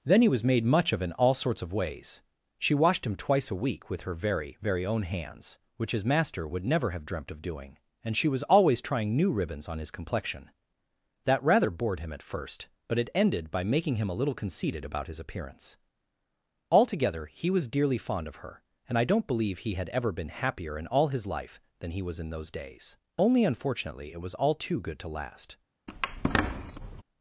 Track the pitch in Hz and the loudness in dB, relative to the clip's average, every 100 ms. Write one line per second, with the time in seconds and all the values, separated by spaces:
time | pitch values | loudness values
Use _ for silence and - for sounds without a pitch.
0 | 131 208 233 127 120 127 113 156 170 95 | 6 8 8 6 4 4 6 4 4 0
1 | 87 82 123 135 131 110 85 101 85 65 | -2 4 4 4 0 -2 -2 -2 -2 -4
2 | - - _ _ _ _ - 143 165 185 | -8 -10 _ _ _ _ 0 4 4 4
3 | 120 95 - 139 - 92 127 92 - 90 | -2 -4 2 2 2 -2 -2 -4 -6 -6
4 | - 82 104 90 73 - 107 90 90 113 | -4 -2 0 0 -4 -4 0 0 0 0
5 | 85 92 78 57 - - _ - 113 113 | -2 -4 -6 -10 -12 -12 _ -8 -2 -2
6 | 104 151 156 - 78 90 95 160 117 87 | 2 0 0 -4 -4 -4 0 0 0 -4
7 | 76 85 71 78 87 76 69 65 _ _ | -6 -6 -6 -8 -8 -8 -12 -20 _ _
8 | 117 110 156 135 131 196 175 120 - 127 | -4 0 0 0 6 6 8 4 0 0
9 | 107 120 190 110 82 73 - 80 78 - | 2 2 2 2 -2 -4 -6 -6 -6 -8
10 | 82 113 - 69 67 _ _ _ _ _ | -2 -2 -2 -10 -14 _ _ _ _ _
11 | _ _ - 131 139 214 170 85 117 90 | _ _ 2 2 6 4 4 0 -2 -2
12 | 82 73 - 87 71 - - _ - 117 | -6 -10 -8 -8 -6 -10 -10 _ -2 -2
13 | 117 175 208 101 80 92 95 143 165 110 | 0 2 2 2 -2 -2 2 0 2 0
14 | 104 90 143 127 101 - 165 80 71 73 | 0 0 -2 -2 -4 -2 -2 -4 -6 -6
15 | 69 78 - 95 69 - - - _ _ | -6 -8 -8 -8 -8 -10 -12 -12 _ _
16 | _ _ _ _ _ _ _ 180 247 170 | _ _ _ _ _ _ _ 4 4 2
17 | 117 82 76 - 170 185 123 143 143 123 | 0 0 -10 -4 0 0 0 0 2 0
18 | - 95 78 - - - _ _ - 120 | -2 -4 -4 -10 -16 -16 _ _ -2 0
19 | 127 214 - 117 110 90 113 90 87 123 | 4 2 2 0 0 -2 -4 -4 -2 -2
20 | 117 87 76 - 131 - 80 76 82 131 | -2 -2 -8 -4 -4 -4 -8 -8 0 2
21 | 151 131 95 78 65 - _ _ 85 90 | 2 0 -4 -6 -8 -18 _ _ -6 -4
22 | 90 85 80 80 78 82 67 - - - | -4 -4 -6 -6 -8 -8 -12 -8 -10 -10
23 | _ - 208 254 202 117 143 123 - 65 | _ 2 4 4 4 2 -2 -4 -6 -8
24 | 73 85 90 - 139 147 - 156 85 76 | -10 -8 -8 0 0 0 -2 -4 -4 -8
25 | 85 78 71 - - - _ _ - - | -8 -6 -8 -10 -14 -16 _ _ -18 -8
26 | - - - - - - - - - - | -8 -4 0 0 0 -4 -2 -4 -4 -14
27 | - _ | -20 _